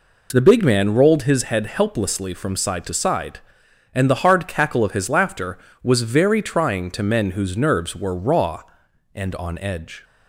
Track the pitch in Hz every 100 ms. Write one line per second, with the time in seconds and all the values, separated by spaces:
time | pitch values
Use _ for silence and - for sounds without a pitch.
0 | _ _ _ 127 135 240 170 98 101 110
1 | 147 160 117 135 - 113 104 - 208 123
2 | 95 - 95 87 98 95 - 90 - -
3 | 190 120 76 - _ _ _ _ _ 127
4 | 131 127 180 185 - - 151 127 104 101
5 | 95 151 190 - 90 90 - _ 120 123
6 | 113 135 196 220 - - 156 95 90 -
7 | 101 117 101 92 98 92 151 101 85 90
8 | 98 90 104 165 87 80 - _ _ _
9 | _ - 95 - 87 82 98 87 80 -
10 | _ _